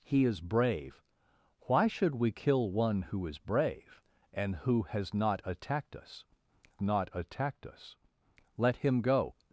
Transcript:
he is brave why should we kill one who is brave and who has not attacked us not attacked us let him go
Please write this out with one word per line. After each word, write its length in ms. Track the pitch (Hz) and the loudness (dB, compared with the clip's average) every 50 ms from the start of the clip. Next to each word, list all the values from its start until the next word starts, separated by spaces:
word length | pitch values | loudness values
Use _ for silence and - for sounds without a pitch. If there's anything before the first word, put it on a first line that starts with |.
| _ | _
he 220 | - 139 139 131 | 2 2 4 4
is 160 | 123 107 82 | 4 2 -2
brave 600 | 87 85 110 117 123 123 104 78 69 - - - _ _ _ _ _ _ _ _ _ _ _ _ | -4 0 2 4 4 4 2 -2 -6 -10 -16 -18 _ _ _ _ _ _ _ _ _ _ _ _
why 260 | - - 123 147 208 | -2 2 2 4 4
should 280 | 226 - - 196 165 139 | 2 2 2 0 0 2
we 160 | 117 120 117 | 2 0 0
kill 400 | - - - 143 139 131 120 98 | 0 0 2 2 2 4 2 0
one 320 | 90 107 113 113 104 98 90 | 2 2 2 2 2 0 -2
who 220 | - - 98 90 | -2 -4 -4 -4
is 100 | 80 76 | -4 -6
brave 640 | - _ 90 101 123 160 - - - - - - - _ _ _ _ _ _ - | -10 _ 0 0 2 2 0 -4 -6 -16 -20 -20 -20 _ _ _ _ _ _ -6
and 220 | 101 101 101 92 | -4 -2 -2 -4
who 280 | 80 - 127 120 117 101 | -4 0 2 2 2 0
has 300 | - - 104 98 - - | -2 -4 -4 -4 -2 -2
not 280 | 104 107 107 101 92 - | 0 0 0 0 -2 -4
attacked 500 | 95 87 _ - - 139 147 - _ - | -8 -8 _ -4 -4 -4 -4 -4 _ -18
us 300 | - - - - - - _ _ _ _ _ _ _ - _ _ _ | -18 -16 -18 -20 -20 -20 _ _ _ _ _ _ _ -20 _ _ _
not 300 | 101 98 104 101 92 - - | -2 0 0 0 -2 -2 -6
attacked 520 | 90 85 _ - - 135 143 - _ - | -8 -8 _ -6 -6 -6 -6 -6 _ -16
us 320 | - - - - - - _ _ _ _ _ _ _ _ - _ _ _ | -18 -16 -16 -20 -20 -20 _ _ _ _ _ _ _ _ -20 _ _ _
let 200 | - 113 123 120 | 0 0 0 0
him 240 | - - 139 127 123 | 2 0 2 2 2
go 340 | 107 127 135 131 87 64 - _ _ _ | 2 2 2 2 0 -2 -8 _ _ _